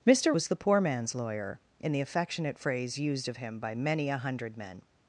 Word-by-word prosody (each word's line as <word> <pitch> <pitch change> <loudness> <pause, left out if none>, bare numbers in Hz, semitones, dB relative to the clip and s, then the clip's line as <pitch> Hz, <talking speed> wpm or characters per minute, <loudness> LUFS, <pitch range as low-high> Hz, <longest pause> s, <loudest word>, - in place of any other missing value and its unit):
Mister 260 +6 +8
Was 165 - +3
"the 185 - +1
poor 200 0 +5
man's 125 -9 0
lawyer," 105 -5 -5 0.2
in 160 - -2
the 140 -1 +1
affectionate 165 0 -2
phrase 125 -2 -2
used 140 -4 -1
of 125 -1 -5
him 115 -3 -8
by 110 -1 -5
many 145 +4 0
a 140 0 0
hundred 125 -4 -5
men. 95 -4 -12
130 Hz, 215 wpm, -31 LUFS, 115-155 Hz, 0.2 s, Mister